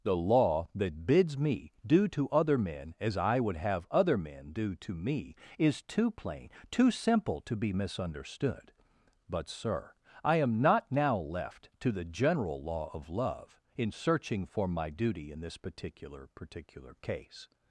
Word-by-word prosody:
The - - +2
law 90 -1 +4
that 90 -6 -3
bids 165 - +5
me 145 -1 -1
do 175 +7 +6
to 145 -7 -1
other 150 -1 +4
men 80 - -4
as 105 -1 -1
I 115 +5 +3
would 105 -8 0
have 90 +1 -2
other 190 - +5
men 75 -4 -9
do 105 +1 -3
to 105 - -8
me, 130 - -4 0.2
is 155 -3 +3
too 220 +3 +1
plain, 220 - -10 0.2
too 250 +1 +6
simple 225 -2 +2
to 120 - -5
be 110 -1 -1
misunderstood. 90 -4 -4 0.6
But, - - -4
Sir, - - -5 0.3
I 155 +2 +5
am 120 -8 +2
not 225 - +5
now 140 -2 +3
left 90 0 -7
to 125 - +2
the 90 -5 -6
general 75 -4 0
law 80 -1 -5
of 75 -4 -11
love - - -4 0.2
in 110 -4 -1
searching 125 - 0
for 100 +2 -2
my 80 -3 -3
duty 80 -3 -3
in 75 - -12
this 85 0 -9
particular 70 -4 -12
particular - - -16
case. - - -8
105 Hz, 165 wpm, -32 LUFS, -, 0.6 s, do